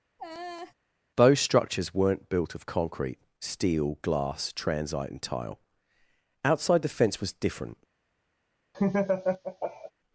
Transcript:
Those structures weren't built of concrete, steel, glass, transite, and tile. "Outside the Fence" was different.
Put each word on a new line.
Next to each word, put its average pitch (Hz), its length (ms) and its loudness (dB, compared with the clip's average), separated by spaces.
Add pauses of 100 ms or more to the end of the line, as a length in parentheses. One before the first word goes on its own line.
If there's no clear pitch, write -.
(1160)
Those 135 240 8
structures - 540 0
weren't 95 340 2
built 87 280 0
of - 100 -14
concrete, 80 540 -4 (200)
steel, 78 600 -2
glass, 71 500 -2
transite, 76 600 -4
and - 100 -12
tile. 58 400 -8 (840)
"Outside 156 400 4
the 156 40 -2
Fence" - 320 2
was 98 120 -4
different. 60 460 -4 (2250)